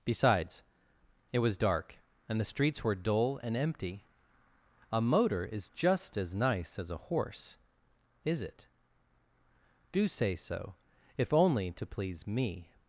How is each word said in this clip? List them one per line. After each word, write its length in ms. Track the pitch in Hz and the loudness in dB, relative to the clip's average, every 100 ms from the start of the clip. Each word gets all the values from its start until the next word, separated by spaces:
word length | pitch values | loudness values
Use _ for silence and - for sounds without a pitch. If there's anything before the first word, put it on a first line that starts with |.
Besides, 600 | - 117 131 98 80 - _ _ _ _ _ _ _ | -2 4 4 4 0 -10 _ _ _ _ _ _ _
it 80 | 123 | 2
was 180 | 117 98 | 2 2
dark, 400 | 107 82 - - _ _ - | 2 2 -2 -20 _ _ -4
and 120 | 110 | -2
the 60 | |
streets 380 | 107 - 147 147 | -2 0 0 0
were 120 | 113 | -2
dull 440 | 95 98 107 123 139 | 0 2 2 2 -2
and 120 | 120 | -4
empty. 480 | 117 156 - 92 98 _ _ _ _ _ _ _ _ - | -2 -2 -2 -8 -8 _ _ _ _ _ _ _ _ -4
A 100 | 113 | 0
motor 440 | 117 165 233 90 | 4 4 2 0
is 240 | 90 107 - | -4 -6 -10
just 480 | - 170 190 - 104 | 0 2 2 -2 -4
as 180 | 90 | -2
nice 420 | 95 131 101 82 - | 0 0 0 -4 -8
as 100 | 85 | -6
a 80 | 85 | -8
horse, 640 | - 165 - - - - _ _ _ _ _ _ | -2 -2 -2 -8 -14 -16 _ _ _ _ _ _
is 180 | 151 165 | -4 -2
it? 240 | 90 - - _ _ _ _ _ _ _ _ _ _ _ _ | -4 -10 -20 _ _ _ _ _ _ _ _ _ _ _ _
Do 160 | 190 208 | 0 0
say 280 | - 107 90 | 2 0 0
so, 380 | - 90 95 - _ _ _ - | -4 -6 -6 -14 _ _ _ -2
if 160 | 120 | 2
only 360 | 151 180 123 92 | 6 6 4 0
to 140 | - 107 | -4 -8
please 400 | - 95 85 - | -4 -4 -4 -4
me." 440 | 113 123 87 85 _ | -2 -2 -4 -14 _